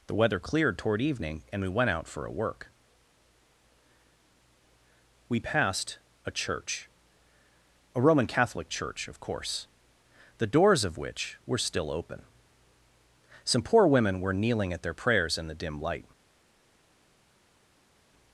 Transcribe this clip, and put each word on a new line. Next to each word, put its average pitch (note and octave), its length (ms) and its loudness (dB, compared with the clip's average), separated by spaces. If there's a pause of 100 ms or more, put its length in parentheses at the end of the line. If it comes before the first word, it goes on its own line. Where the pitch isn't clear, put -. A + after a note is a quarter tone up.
The G#2+ 80 -6
weather G#2 240 4
cleared C#3+ 380 0
toward G#2+ 240 0
evening, F#2 500 -4
and G2+ 100 -4
we F#2+ 80 -2
went A#2 200 2
out E2 180 -2
for C#2+ 180 -8
a A1+ 60 -8
work. F2+ 400 -8 (2500)
We A#2+ 100 0
passed - 640 -2 (260)
a - 60 -6
church - 580 -8 (1040)
a B2 60 0
Roman C#3+ 260 6
Catholic A#2 420 -2
church, - 380 -8
of - 120 -18
course - 480 -8 (720)
the A2+ 80 0
doors D#3 380 6
of D#2 120 -4
which - 480 -8
were B2+ 120 -2
still D#2 340 -2
open. - 320 -8 (1200)
Some - 180 2
poor A3+ 240 6
women G#2+ 360 4
were F#2+ 120 0
kneeling G#2 380 0
at E2 100 -6
their E2+ 120 -4
prayers F2 440 2
in D#2+ 100 -8
the D#2 60 -10
dim D#2 280 -8
light. D#2+ 240 -6 (2250)